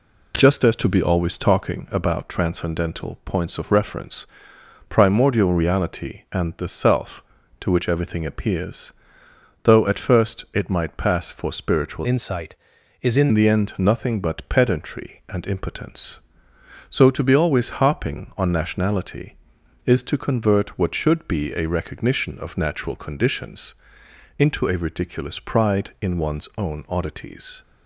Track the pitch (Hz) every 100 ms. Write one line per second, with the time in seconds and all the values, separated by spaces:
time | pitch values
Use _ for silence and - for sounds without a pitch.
0 | _ _ _ - 135 - 120 - 101 95
1 | 85 87 85 - - 92 - 87 - 101
2 | 90 82 - - 85 85 82 80 85 -
3 | - - - 92 87 - - 104 - -
4 | - - - - - - - - - -
5 | 98 104 139 120 92 87 82 95 85 -
6 | 67 - _ 95 85 - 90 - 117 80
7 | - - _ _ _ _ - 90 - 85
8 | 85 87 78 - 113 87 87 - - _
9 | _ _ _ _ _ _ - 113 98 98
10 | - 120 110 - - 98 92 90 82 -
11 | 107 87 - - 78 - - 82 73 -
12 | 80 127 - 92 82 - _ _ _ _
13 | 123 120 143 107 107 107 101 - 95 117
14 | 127 110 87 - - - 120 80 - -
15 | - - - 90 92 95 - - - -
16 | - - _ _ _ _ - - - -
17 | 131 131 127 135 170 131 - - 139 156
18 | - 73 - - 90 85 80 - 92 101
19 | - - - - _ _ _ _ - 123
20 | - 139 - 127 110 104 101 - 85 -
21 | - 165 - 82 73 87 82 82 - -
22 | - - - 65 73 - 78 - - 65
23 | - 71 131 - 55 - - - _ -
24 | - - - - 147 - 117 92 82 -
25 | 90 - 71 - - 117 110 98 95 _
26 | 95 87 76 76 - - 92 76 - 90
27 | 80 - - - - - _ _